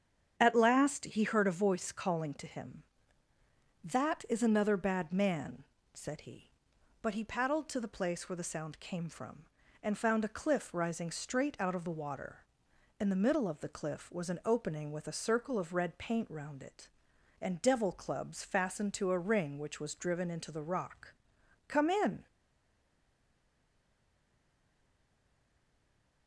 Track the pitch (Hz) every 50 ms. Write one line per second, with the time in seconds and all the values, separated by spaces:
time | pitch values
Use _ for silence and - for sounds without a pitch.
0 | _ _ _ _ _ _ _ _ 233 233 233 240 226 233 247 262 277 285 - -
1 | - - - 214 214 - - 214 202 196 170 170 208 202 180 175 - - - -
2 | - 196 170 165 160 147 139 - - 151 - - - - - 156 - _ _ _
3 | _ _ _ _ _ _ _ _ _ _ _ _ _ _ _ _ - 165 - 254
4 | 277 311 349 - - - 226 202 240 226 214 214 208 214 208 185 170 196 185 185
5 | 180 151 180 190 202 196 175 190 - - - - - _ _ _ _ _ _ -
6 | - 143 151 - - 127 107 101 - _ _ _ _ _ _ _ _ _ _ _
7 | - 226 190 220 214 - - 233 254 277 294 320 277 - - 262 220 214 - -
8 | 196 175 175 170 - - 185 170 175 - - 160 156 156 151 - - - - 170
9 | 170 160 - - 117 110 - 147 156 _ _ _ _ _ _ _ - 214 208 -
10 | - 226 226 220 214 208 - - - 311 294 226 - - - 175 170 170 170 -
11 | 175 165 - - - - - 254 277 294 - - 202 185 185 180 165 175 165 156
12 | 147 143 139 - - - - - _ _ _ _ _ _ _ _ _ _ _ _
13 | 214 196 190 190 196 247 311 320 233 180 147 - - 147 _ - - 151 143 -
14 | - - - 175 175 165 180 170 - 226 226 233 - 185 156 151 151 147 151 151
15 | - 156 147 - - - 226 240 - - 262 208 175 160 175 180 175 170 - -
16 | - - 226 226 - - 160 156 143 151 143 135 139 - _ - - - _ _
17 | _ _ _ _ _ _ _ _ - 185 185 160 - 254 262 233 220 180 165 -
18 | - - 143 135 135 143 160 - - - - 196 185 185 - - 214 202 - -
19 | 202 185 185 180 170 196 226 208 165 143 143 143 147 151 - - 147 147 - _
20 | - 180 175 170 185 175 170 165 - - 151 160 147 160 185 170 139 - - _
21 | - - - _ _ _ _ _ _ _ _ _ _ _ - 294 294 320 370 427
22 | 381 220 170 - - _ _ _ _ _ _ _ _ _ _ _ _ _ _ _
23 | _ _ _ _ _ _ _ _ _ _ _ _ _ _ _ _ _ _ _ _
24 | _ _ _ _ _ _ _ _ _ _ _ _ _ _ _ _ _ _ _ _
25 | _ _ _ _ _ _ _ _ _ _ _ _ _ _ _ _ _ _ _ _
26 | _ _ _ _ _